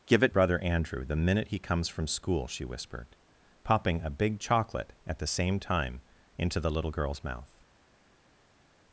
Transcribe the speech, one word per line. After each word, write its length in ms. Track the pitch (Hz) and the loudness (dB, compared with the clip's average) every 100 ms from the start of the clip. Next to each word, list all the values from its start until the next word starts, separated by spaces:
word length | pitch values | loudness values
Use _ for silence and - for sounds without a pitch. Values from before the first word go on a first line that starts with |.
"'Give 180 | - 113 | 4 4
it 100 | 123 | 6
brother 300 | 95 92 87 | 6 4 4
Andrew 460 | 90 85 82 67 | 2 0 0 -4
the 120 | 65 76 | -2 2
minute 320 | 85 101 - | 4 2 0
he 100 | 101 | -6
comes 300 | - 85 82 | -2 -2 -2
from 180 | - 78 | -4 -4
school," 400 | - - 85 64 | -4 -2 -2 -2
she 180 | - | -8
whispered, 520 | 64 62 - 60 58 - _ _ _ _ | -8 -8 -10 -14 -16 -20 _ _ _ _
popping 400 | - 110 98 85 | 0 2 2 0
a 80 | 80 | -2
big 280 | 71 107 107 | 0 0 0
chocolate 540 | - 117 107 62 - - - | 0 0 2 -6 -8 -12 -8
at 120 | - | -6
the 80 | 87 | -4
same 320 | - 90 98 | 0 0 0
time 440 | - 90 65 62 _ _ _ - | 0 -2 -2 -8 _ _ _ -4
into 240 | 87 85 | -2 0
the 100 | 80 | 0
little 200 | 78 78 | -2 -2
girl's 340 | 76 71 73 | -2 -4 -4
mouth. 320 | 71 60 64 _ _ _ _ _ _ _ _ _ _ _ _ _ _ | -8 -10 -14 _ _ _ _ _ _ _ _ _ _ _ _ _ _